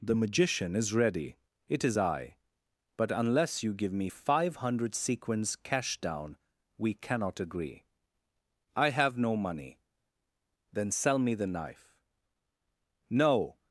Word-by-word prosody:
"The 115 +1 +2
magician 110 - +2
is 110 -1 +1
ready; 110 -10 +1 0.3
it - - -1
is - - +3
I, - - -1 0.6
but 115 -1 0
unless 125 +5 +2
you 110 -1 -1
give 100 -1 -3
me 95 -1 -2
five 155 - +1
hundred 120 -3 -2
sequins 110 -3 -1
cash 130 -2 -2
down 75 -4 -6 0.4
we 110 0 0
cannot 105 -3 -3
agree." 80 -5 -7 0.9
"I 150 +2 +5
have 140 -4 +3
no 115 -2 +2
money." 85 -10 -5 0.9
"Then 105 -1 -3
sell 135 +6 +3
me 125 -3 +2
the 105 -3 -2
knife." 80 -7 -8 1.1
"No." - - +3
110 Hz, 130 wpm, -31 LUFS, 95-125 Hz, 1.1 s, I